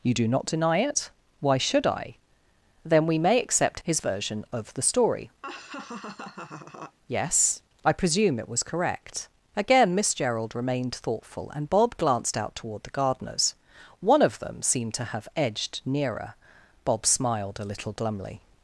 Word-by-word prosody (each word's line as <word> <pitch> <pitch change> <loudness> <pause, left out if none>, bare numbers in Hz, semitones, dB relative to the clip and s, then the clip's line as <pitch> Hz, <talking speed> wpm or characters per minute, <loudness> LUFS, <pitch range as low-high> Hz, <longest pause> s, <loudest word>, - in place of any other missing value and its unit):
"You 125 0 +1
do 115 -2 +1
not 130 +4 0
deny 165 0 +2
it?" 290 +1 0 0.3
"Why 135 -2 +3
should 280 - +2
I?" - - -2 0.7
"Then 160 -1 +4
we 160 -1 +1
may 185 +9 +5
accept - - +1
his 165 -3 +2
version 105 +2 -4
of 115 -4 -9
the 135 - -7
story?" 250 - +2 1.7
"Yes. - - +3 0.2
I - - +4
presume 185 - +2
it 110 - -9
was 120 +1 +1
correct." 175 +2 -5 0.3
Again 225 -2 +5
Miss 205 +2 +3
Gerald 115 -2 -3
remained 125 0 -3
thoughtful 110 - -8
and 150 +2 -8
Bob 225 +5 +4
glanced 140 -8 +1
out 105 -1 -5
toward 110 -3 -10
the - - -12
gardeners. 135 -1 +1 0.5
One - - +5
of - - +3
them - - -11
seemed 115 -4 +1
to 120 -2 -4
have 115 -1 -8
edged 110 -10 -2
nearer. 135 -4 -3 0.5
Bob - - -1
smiled 110 -5 +2
a - - -7
little 105 +1 -8
glumly. 105 -3 -7
130 Hz, 155 wpm, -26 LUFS, 110-165 Hz, 1.7 s, may